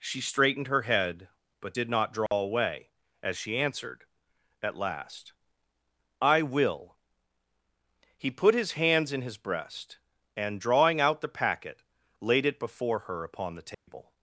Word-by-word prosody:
She 130 - -4
straightened 135 +2 +2
her 135 +1 +2
head, 95 -6 0 0.3
but - - -10
did 120 -1 -2
not 110 -2 +1
draw 110 -2 0
away 100 0 -2 0.3
as - - -3
she 115 +3 -3
answered, 140 - -3 0.6
at - - -3
last: - - -7 0.9
"I 155 +1 +6
will." 145 -2 -1 1.2
He 135 - -3
put 200 - +5
his 230 -7 0
hands 160 -1 +4
in 135 -2 -3
his 120 -4 -9
breast, 110 - -7 0.4
and, 105 -1 -4
drawing 155 +6 +5
out 150 +2 +4
the - - -7
packet, - - -2 0.4
laid 120 +6 +3
it 145 -1 0
before 120 -2 -3
her 85 -2 -6
upon 90 0 -8
the 85 - -16
table. - - -17
125 Hz, 150 wpm, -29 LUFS, 105-145 Hz, 1.2 s, I